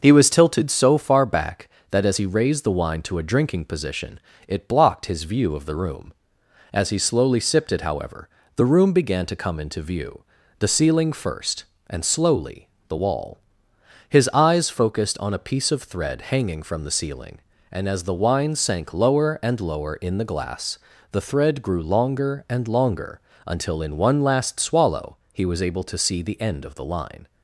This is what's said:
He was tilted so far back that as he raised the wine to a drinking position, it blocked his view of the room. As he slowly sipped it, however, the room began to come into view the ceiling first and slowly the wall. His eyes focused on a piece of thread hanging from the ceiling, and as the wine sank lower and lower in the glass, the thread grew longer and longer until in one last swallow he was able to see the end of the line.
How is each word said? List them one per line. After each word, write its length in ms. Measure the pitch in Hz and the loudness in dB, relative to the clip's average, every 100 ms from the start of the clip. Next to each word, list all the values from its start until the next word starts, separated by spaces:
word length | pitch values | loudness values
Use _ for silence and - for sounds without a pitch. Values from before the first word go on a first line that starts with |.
He 100 | 139 | 10
was 200 | 147 139 | 8 8
tilted 400 | - 165 - 151 | 6 6 4 0
so 260 | - 131 147 | 4 4 4
far 280 | - 135 | 4 2
back 440 | 127 82 78 - - _ _ | 4 0 -4 -10 -20 _ _
that 140 | 98 | 0
as 120 | 98 95 | 2 0
he 80 | |
raised 380 | 95 104 127 147 | 0 0 0 0
the 80 | 110 | 0
wine 300 | 90 82 80 | 0 0 -2
to 160 | - 87 | -4 -6
a 40 | |
drinking 420 | 78 127 151 90 | 0 0 0 -4
position, 540 | 78 76 73 - - - _ _ - | -6 -8 -6 -8 -10 -14 _ _ -8
it 200 | 95 _ | -8 _
blocked 380 | 131 151 - | 4 4 4
his 180 | - 85 | -8 -6
view 320 | 80 117 104 | -4 -2 -2
of 100 | 73 | -2
the 100 | 73 | -6
room. 380 | 76 90 - - _ _ _ _ _ _ | -6 -6 -8 -16 _ _ _ _ _ _
As 160 | 101 98 | -2 -2
he 80 | 101 | -2
slowly 420 | - 117 131 120 | 0 2 2 2
sipped 320 | - 156 - | 2 0 0
it, 100 | 87 | -4
however, 460 | 80 73 - - - _ _ | -4 -6 -8 -14 -20 _ _
the 100 | - | 0
room 280 | 123 170 196 | 4 6 4
began 320 | 180 131 92 85 | 2 0 -2 -2
to 80 | |
come 240 | 98 95 78 | -4 -6 -6
into 220 | 76 - | -8 -8
view 420 | 78 90 64 - _ _ _ _ | -6 -6 -6 -12 _ _ _ _
the 80 | 107 | 0
ceiling 440 | - 156 160 160 | 4 4 4 0
first 520 | 156 - - - - - _ _ | -2 -6 -6 -8 -8 -12 _ _
and 160 | 87 | -6
slowly 600 | - - 165 131 - - _ _ _ | -2 2 2 2 -2 -14 _ _ _
the 80 | |
wall. 460 | 80 98 65 - - _ _ _ _ _ - _ | -2 -2 -2 -8 -16 _ _ _ _ _ -20 _
His 200 | 143 123 | 4 6
eyes 360 | 139 160 175 160 | 4 4 4 0
focused 480 | - 110 113 104 - | 0 0 2 -4 -2
on 140 | 101 | -4
a 120 | 95 - | -4 -4
piece 260 | 135 - | -4 -2
of 120 | 143 | -4
thread 400 | - 90 71 64 | -4 -6 -6 -6
hanging 400 | - 135 110 80 | -4 -2 -2 -6
from 200 | 78 82 | -6 -8
the 80 | 73 | -4
ceiling, 480 | - 80 65 53 - _ _ _ | -4 -6 -10 -14 -20 _ _ _
and 160 | 92 98 | -6 -4
as 160 | 98 | -2
the 100 | 85 | -2
wine 420 | 90 110 135 147 156 | 0 2 2 0 -2
sank 380 | - 92 73 | -2 -2 -4
lower 460 | 80 120 143 151 151 | 0 2 4 0 -2
and 200 | 117 120 | -4 -2
lower 340 | 87 76 76 76 | -2 -4 -6 -6
in 220 | 90 95 | -4 -4
the 80 | 110 | -4
glass, 520 | 78 64 - - - _ - _ | -6 -6 -8 -10 -10 _ -20 _
the 80 | 101 | -6
thread 400 | - 143 151 139 | -2 2 2 0
grew 200 | 101 90 | -2 -2
longer 640 | 80 101 127 135 139 139 - | 2 0 2 -2 -4 -6 -6
and 180 | 123 113 | -4 0
longer 540 | 117 131 92 - - _ _ - | 2 2 0 -8 -16 _ _ -8
until 340 | 85 - 80 | -6 -4 -4
in 140 | 76 76 | -4 0
one 260 | 107 147 | 2 4
last 380 | 139 131 127 - | 2 0 -2 -6
swallow 560 | - 160 139 78 - - _ | 0 2 2 0 -8 -18 _
he 140 | - 92 | -4 -2
was 160 | 87 | 0
able 220 | 90 87 | -2 -4
to 140 | 90 - | -6 -4
see 240 | - 90 | -2 -2
the 180 | 85 - | -4 -4
end 240 | 110 76 65 | -4 -4 -10
of 100 | 71 | -10
the 100 | 67 | -6
line. 440 | 87 64 50 - _ | -6 -6 -12 -20 _